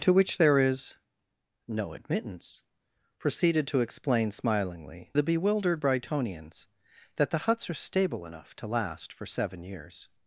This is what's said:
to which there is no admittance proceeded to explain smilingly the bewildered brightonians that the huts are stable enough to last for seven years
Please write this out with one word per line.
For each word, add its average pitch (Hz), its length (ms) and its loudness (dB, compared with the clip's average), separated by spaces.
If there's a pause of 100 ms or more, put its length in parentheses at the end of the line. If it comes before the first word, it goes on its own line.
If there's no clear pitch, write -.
to 190 100 4
which 190 260 4
there 147 220 6
is 131 360 2 (720)
no 107 260 -2
admittance 117 680 -4 (560)
proceeded 156 480 2
to 131 140 2
explain 117 500 0
smilingly 90 840 -2
the 147 100 4
bewildered 175 560 0
brightonians 127 840 -2 (500)
that 143 140 2
the 160 80 0
huts - 320 0
are 160 40 -4
stable 147 520 -2
enough 80 300 -14
to 110 120 -8
last 104 440 -2
for - 140 -10
seven 92 380 -2
years 90 440 -10 (180)